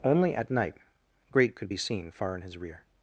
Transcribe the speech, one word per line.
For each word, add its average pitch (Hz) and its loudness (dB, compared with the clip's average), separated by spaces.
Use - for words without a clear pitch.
Only 165 4
at 113 -4
night 113 0
great 127 4
could 98 -10
be 98 -6
seen 90 -4
far 92 -6
in 90 -10
his 87 -14
rear. 85 -12